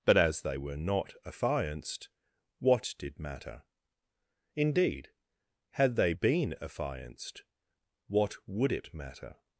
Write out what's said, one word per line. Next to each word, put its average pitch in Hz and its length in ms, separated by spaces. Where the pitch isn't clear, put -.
But 98 120
as 82 240
they 69 160
were 71 200
not 90 360
affianced 90 840
what 127 400
did 71 200
matter? 67 440
Indeed, 151 540
had 131 240
they 95 180
been 92 520
affianced, 67 840
what 104 300
would 117 240
it - 220
matter? 69 420